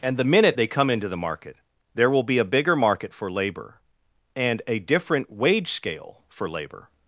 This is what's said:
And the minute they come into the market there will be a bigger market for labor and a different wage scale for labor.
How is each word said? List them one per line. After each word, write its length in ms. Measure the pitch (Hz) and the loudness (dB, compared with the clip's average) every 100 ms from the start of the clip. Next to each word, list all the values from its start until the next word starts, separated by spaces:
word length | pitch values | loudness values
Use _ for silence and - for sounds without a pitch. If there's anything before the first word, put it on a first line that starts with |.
And 160 | 127 127 | -2 0
the 60 | |
minute 340 | 131 185 208 | 4 6 4
they 120 | 123 113 | 2 0
come 220 | 139 139 | 2 2
into 200 | 117 98 | 2 -2
the 80 | 90 | -4
market 400 | 85 78 73 - _ _ _ | -4 -6 -12 -20 _ _ _
there 160 | 117 120 | 2 4
will 120 | 139 | 4
be 160 | 117 127 | 2 0
a 60 | |
bigger 320 | 101 127 151 160 | 2 0 2 2
market 360 | 113 98 104 | 2 2 -4
for 180 | - 98 | -10 -6
labor 500 | 95 98 85 53 - _ _ _ _ _ - | -2 -4 -6 -16 -20 _ _ _ _ _ -4
and 260 | 123 113 - | -2 -2 -4
a 100 | 113 | -6
different 500 | 90 165 - 147 - | 0 -2 0 -4 -4
wage 380 | 104 139 220 175 | -2 0 0 -2
scale 520 | - - 76 73 - _ | -6 -6 -10 -14 -20 _
for 200 | - 92 | -8 -6
labor. 400 | 80 73 - - _ | -6 -10 -16 -20 _